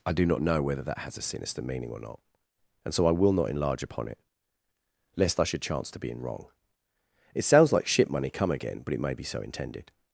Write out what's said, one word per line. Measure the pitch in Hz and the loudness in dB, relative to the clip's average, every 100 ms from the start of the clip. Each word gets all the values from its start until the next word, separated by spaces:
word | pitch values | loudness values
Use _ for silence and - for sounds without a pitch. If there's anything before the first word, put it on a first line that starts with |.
I | - | -2
do | 85 | 2
not | 85 78 | 4 4
know | 80 80 | 2 2
whether | 69 67 | 0 -2
that | 65 - | -4 -6
has | - - | -8 -10
a | |
sinister | - - 50 - | -8 -8 -8 -8
meaning | 62 64 60 | -6 -6 -8
or | 55 | -10
not, | 55 - _ _ _ _ _ _ | -12 -16 _ _ _ _ _ _
and | - | -6
so | 82 | 2
I | 82 | 4
will | 85 98 | 6 4
not | 95 58 | 4 0
enlarge | 71 71 65 | 0 -2 -2
upon | - - 55 | -6 -8 -8
it | - _ _ _ _ _ _ _ _ _ | -12 _ _ _ _ _ _ _ _ _
lest | - 92 - | 0 2 2
I | |
should | 82 78 | 0 -2
chance | - 73 - | -4 -4 -6
to | - | -8
be | 62 | -8
in | 60 | -6
wrong. | 62 53 - _ _ _ _ _ _ _ _ | -8 -10 -14 _ _ _ _ _ _ _ _
It | - | -6
sounds | - 147 156 | 6 8 8
like | 104 - | 4 2
ship | - - | 2 2
money | 69 67 | 2 -4
come | - 92 | -2 -2
again, | 71 55 50 | 0 -4 -8
but | - | -4
it | 65 | -2
may | 69 | -2
be | 62 | -4
so | - - | -8 -8
intended. | 52 - 64 57 - _ _ | -8 -8 -8 -10 -16 _ _